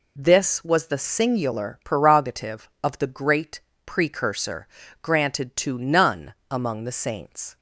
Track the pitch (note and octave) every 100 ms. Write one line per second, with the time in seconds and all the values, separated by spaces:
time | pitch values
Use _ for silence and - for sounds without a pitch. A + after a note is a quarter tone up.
0 | _ C#3+ C#3 F#3 F#3+ - E3 E3 D#3+ C#3
1 | - - A#3 A#3 C#3 A#2 G#2 - - D3
2 | D3+ D3+ B2+ - A2 A2 - _ C#3+ -
3 | C3+ B2+ C#3 D3+ D#3+ - _ _ - -
4 | D#3+ - A2+ G2+ - D#2+ - - - -
5 | - D#3 C#3+ - B2+ - D3 B2 C3 E3
6 | E3+ F2+ C#2+ - _ C3 A#2+ A2 A#2 -
7 | B2+ G#2 - - - -